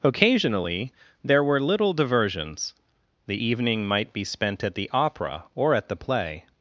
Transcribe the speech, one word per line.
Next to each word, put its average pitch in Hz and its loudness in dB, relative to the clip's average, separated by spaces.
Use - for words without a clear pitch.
Occasionally, 127 2
there 143 4
were 143 2
little 196 0
diversions: 110 -2
the 101 -2
evening 113 0
might 101 0
be 101 -6
spent - -4
at 98 -4
the 98 -6
opera 87 -4
or 143 2
at 107 -2
the 95 -4
play. 87 -6